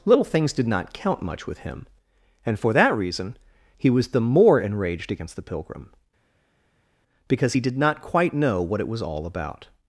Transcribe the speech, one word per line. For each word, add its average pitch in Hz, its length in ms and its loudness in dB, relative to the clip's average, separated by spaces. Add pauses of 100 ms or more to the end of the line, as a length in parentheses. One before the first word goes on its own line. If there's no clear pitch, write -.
Little 240 220 6
things 160 280 0
did 120 140 0
not 98 260 -2
count - 280 -4
much - 240 -8
with - 140 -10
him, - 260 -10 (580)
and 110 160 -2
for 113 140 2
that 196 220 4
reason 95 420 -6 (380)
he 135 140 2
was 123 200 2
the 123 120 2
more 151 360 6
enraged 98 540 -2
against 80 240 -8
the 92 60 -10
Pilgrim, - 500 -10 (1400)
because 123 260 0
he 131 80 0
did 127 180 -2
not 147 240 2
quite 175 340 0
know 135 280 0
what 98 200 -2
it 82 60 -4
was 113 140 -6
all 78 240 -6
about. 80 440 -10 (200)